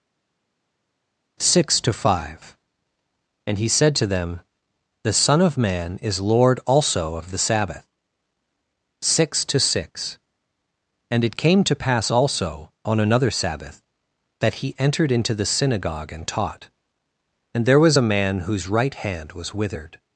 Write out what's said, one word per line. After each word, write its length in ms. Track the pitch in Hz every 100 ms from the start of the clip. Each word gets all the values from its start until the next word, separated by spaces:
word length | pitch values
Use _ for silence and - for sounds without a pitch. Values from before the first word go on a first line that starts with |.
| _ _ _ _ _ _ _ _ _ _ _ _ _ _
Six 400 | - 180 - -
to 100 | -
five. 640 | - - 90 76 80 - _ _ _ _ _ _ _ _ _ -
And 120 | 101
he 100 | 113
said 260 | - 151
to 120 | 143 104
them: 340 | 92 87 85 _ _ _ _ _ _
The 80 | 113
Son 280 | - - 151
of 160 | 185 135
man 400 | 107 90 85 92
is 180 | 113 92
Lord 380 | 101 113 127 123 -
also 480 | 139 147 98 80
of 160 | 82 90
the 80 | 95
sabbath. 460 | - 110 98 - _ _ _ _ _ _ _ _ _ _ _ _
Six 440 | - - 160 -
to 160 | - 135
six. 580 | - 104 82 - - - _ _ _ _ _ _ _ _ _
And 140 | 117
it 140 | 117 -
came 260 | 156 190
to 120 | 180 147
pass 340 | 131 120 -
also, 640 | 117 139 - 87 76 76 _
on 140 | - 110
another 320 | 107 120 131
sabbath, 540 | - 90 76 73 - _ _ _ _ _ _
that 140 | 113
he 200 | - 135 -
entered 340 | 139 147 156
into 200 | 120 113
the 120 | 107
synagogue 640 | 98 - 139 110 85 78 76
and 160 | 80 80
taught. 420 | - 95 - - _ _ _ _ _ _ _ _
And 100 | 117
there 140 | 117 139
was 180 | 165
a 140 | 143 117
man 320 | 101 98 98
whose 260 | 85 104 92
right 280 | 110 135
hand 380 | - 104 87 78
was 200 | 85 85
withered. 460 | 104 104 104 78 - _